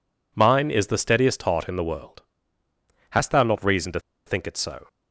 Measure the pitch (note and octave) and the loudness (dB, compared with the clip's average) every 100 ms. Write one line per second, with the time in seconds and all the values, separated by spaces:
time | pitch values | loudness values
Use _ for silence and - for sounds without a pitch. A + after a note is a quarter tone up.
0 | _ _ _ - A2 C3+ D3 B2 G2 G#2+ | _ _ _ 4 4 4 2 -2 0 -4
1 | - A#2 C3 - G2 E2 - F2+ E2 D2+ | 0 2 2 0 -2 -2 -4 -6 -4 -6
2 | C2 - _ _ _ _ _ _ _ _ | -10 -20 _ _ _ _ _ _ _ _
3 | _ A2+ - C#3+ A#2+ G#2 G2 F#2+ E2 E2 | _ -4 0 2 2 0 0 0 -2 -8
4 | _ _ _ G2 - - - C2+ - _ | _ _ _ -6 -6 -8 -10 -10 -18 _
5 | _ | _